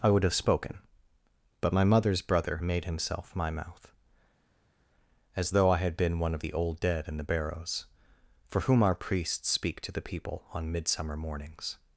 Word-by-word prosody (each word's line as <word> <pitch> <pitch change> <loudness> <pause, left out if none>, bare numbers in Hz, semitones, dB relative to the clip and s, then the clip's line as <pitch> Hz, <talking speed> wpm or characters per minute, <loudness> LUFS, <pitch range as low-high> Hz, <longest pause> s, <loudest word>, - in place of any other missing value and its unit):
I 110 - +7
would 100 -1 +6
have 90 -3 +3
spoken, - - +1 0.8
but 90 - +2
my 95 +1 +5
Mother's 105 -2 +5
brother 85 -3 +1
made 85 -1 -1
himself 80 -3 -4
my 80 - -1
Mouth, 80 +2 -10 1.4
as 90 0 -1
though 95 -1 +6
I 90 - +5
had 90 -2 -2
been 85 -2 +1
one 85 -1 0
of 80 - -6
the 80 -1 -5
Old 85 -1 -2
Dead 85 -3 -1
in 75 - -6
the 75 - -6
Barrows 80 +2 -3 0.6
for - - 0
whom 130 -3 +5
our 95 -3 +5
Priests 90 -3 -2
speak - - +1
to - - -7
the - - -5
people - - -8
on 80 0 -5
Midsummer 80 -2 -1
Mornings. 75 0 -7
85 Hz, 180 wpm, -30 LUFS, 80-95 Hz, 1.4 s, I